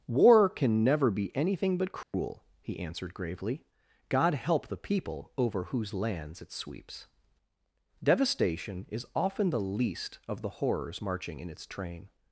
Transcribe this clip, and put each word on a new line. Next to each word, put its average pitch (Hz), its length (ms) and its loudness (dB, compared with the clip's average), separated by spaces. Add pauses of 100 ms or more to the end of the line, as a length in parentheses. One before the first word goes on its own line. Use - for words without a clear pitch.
"War 202 420 8
can 110 340 2
never 135 280 4
be 101 240 -2
anything 185 420 2
but 180 140 -2
cruel," 65 520 -6 (160)
he - 200 -8
answered 85 340 -6
gravely. 95 540 -6 (420)
"God 147 240 2
help 143 320 0
the 98 120 -6
people 78 600 -4
over 107 280 0
whose 110 280 -4
lands 90 480 -4
it - 100 -16
sweeps. - 540 -12 (960)
Devastation 101 880 0
is 120 240 -8
often 190 380 0
the 131 100 0
least 101 680 -4
of 107 140 -6
the 104 200 -6
horrors 82 400 -2
marching 90 380 -6
in 87 100 -8
its - 160 -14
train." 85 440 -10 (220)